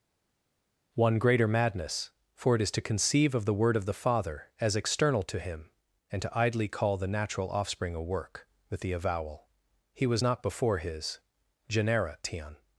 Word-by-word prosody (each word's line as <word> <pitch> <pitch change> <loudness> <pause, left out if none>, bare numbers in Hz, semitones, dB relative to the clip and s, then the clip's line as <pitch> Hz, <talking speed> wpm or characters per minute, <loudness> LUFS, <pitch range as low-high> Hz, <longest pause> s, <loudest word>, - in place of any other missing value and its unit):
One 115 -1 +4
greater 125 -1 +5
madness, 115 0 0 0.2
for 125 -2 +3
it 115 - +3
is 100 -4 +2
to - - -1
conceive 140 +7 +3
of 115 -5 0
the 110 - +3
Word 115 +2 +3
of 100 - -5
the 100 - -1
Father 110 - -1
as 110 -2 +2
external 130 +3 +2
to 95 - -6
Him, 80 -3 -10 0.4
and - - -4
to - - -4
idly 115 -2 +2
call 100 -1 0
the 95 0 -4
natural 100 -2 -2
offspring 95 -3 -3
a 80 - -6
work, 95 +3 -6 0.2
with - - -7
the 95 - -3
avowal,' 85 -4 -4 0.5
He 135 - 0
was 120 -1 +2
not 125 -1 +1
before - - 0
His 80 -2 -6 0.5
genera 110 -5 +1
tion.' 75 -3 -10
105 Hz, 175 wpm, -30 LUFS, 90-115 Hz, 0.5 s, greater